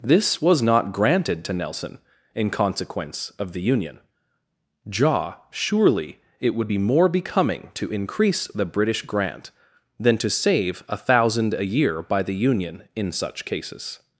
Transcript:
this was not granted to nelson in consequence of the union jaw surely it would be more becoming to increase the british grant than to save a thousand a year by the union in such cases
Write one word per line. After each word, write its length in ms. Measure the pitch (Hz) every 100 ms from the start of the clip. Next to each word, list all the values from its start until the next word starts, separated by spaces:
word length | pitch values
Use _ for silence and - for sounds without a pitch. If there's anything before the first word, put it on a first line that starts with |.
this 400 | 117 175 - -
was 200 | 160 165
not 300 | 113 113 98
granted 540 | 95 110 185 165 82
to 80 | 82
nelson 460 | 90 76 - 82 - _ _ _
in 160 | 117 107
consequence 800 | - 101 95 90 - 76 - -
of 220 | - 98
the 80 | 90
union 380 | 98 127 78 64 _ _ _ _ _ _ _ _ 107
jaw 500 | 101 151 113 82 - _
surely 720 | - - 208 202 98 76 - _ _
it 160 | 123
would 140 | 107 107
be 120 | 101
more 300 | 101 143 180
becoming 640 | 180 180 - 143 80 - -
to 140 | 104
increase 580 | 101 98 - 214 - -
the 180 | 107 90
british 380 | 101 107 110
grant 480 | - 104 95 - - _ _ _ _ _
than 200 | 117 113
to 120 | 110
save 540 | - 202 160 90 90 -
a 100 | 104
thousand 560 | - 123 117 113 110
a 100 | -
year 380 | 98 120 123 80
by 200 | 82 98
the 140 | 95 98
union 520 | 127 113 87 87 -
in 160 | - 95
such 340 | - 82 - -
cases 540 | 85 - - - - _